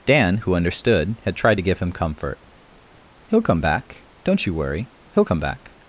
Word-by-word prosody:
Dan, 95 +4 +5
who 100 -5 -1
understood, 90 +5 +1
had - - -2
tried 110 -3 +4
to 95 - -2
give 95 -1 0
him 90 -1 -3
comfort. 85 -4 -5 0.9
"He'll 225 +1 +5
come - - +1
back. - - -2 0.2
Don't 190 +2 +2
you 100 - -2
worry. 80 - -4 0.2
He'll 205 0 +5
come 90 - -1
back." 70 -3 -6
95 Hz, 185 wpm, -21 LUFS, 85-115 Hz, 0.9 s, Dan